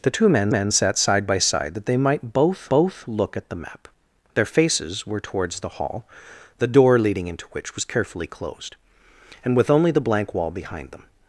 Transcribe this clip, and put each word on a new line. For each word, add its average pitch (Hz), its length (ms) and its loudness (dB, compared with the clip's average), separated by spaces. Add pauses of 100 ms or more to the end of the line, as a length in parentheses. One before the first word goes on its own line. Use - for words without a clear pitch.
The 131 80 2
two 220 180 2
men 110 220 4
men 101 220 0
sat 101 280 0
side 101 280 2
by 98 120 0
side 76 360 -2
that 104 120 -8
they 123 100 0
might 135 380 0
both 165 360 0
both 165 400 2
look 104 260 -2
at - 140 -10
the 98 80 -8
map; - 320 -14 (460)
their 110 100 2
faces 110 600 0
were 104 140 -6
towards 92 400 -6
the - 240 -10
hall, - 240 -8 (520)
the - 100 0
door 127 280 6
leading 98 300 0
into 87 200 -12
which - 280 -12
was - 100 -8
carefully - 440 -6
closed, - 480 -12 (680)
and 123 140 2
with 120 120 4
only 160 220 4
the 143 140 0
blank 104 280 0
wall 82 180 -4
behind 82 420 -12
them. - 100 -20 (260)